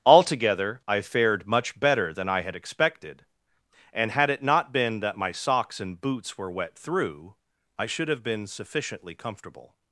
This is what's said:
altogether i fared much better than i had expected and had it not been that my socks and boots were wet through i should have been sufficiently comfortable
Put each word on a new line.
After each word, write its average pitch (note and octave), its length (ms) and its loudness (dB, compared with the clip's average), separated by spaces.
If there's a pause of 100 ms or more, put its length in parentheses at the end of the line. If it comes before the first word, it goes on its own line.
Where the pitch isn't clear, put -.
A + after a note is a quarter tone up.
altogether A#2 800 6
i G#2 140 0
fared G#2+ 440 0
much A#2 340 0
better A#2 340 2
than F#2 160 -4
i F#2 140 0
had F#2 140 -10
expected - 720 -4 (680)
and A2 200 -2
had C#3+ 200 2
it C#3 140 -4
not C#3+ 280 0
been A#2 280 0
that G#2 180 -4
my G2 140 -4
socks - 480 -2
and F#2 200 -8
boots C3 380 -6
were F#2+ 140 -8
wet F2+ 260 -6
through G2 580 -6 (420)
i A2+ 100 -2
should D#3+ 200 -6
have C#3+ 140 -4
been G#2+ 240 -6
sufficiently G2 680 -10
comfortable F#2 600 -14 (140)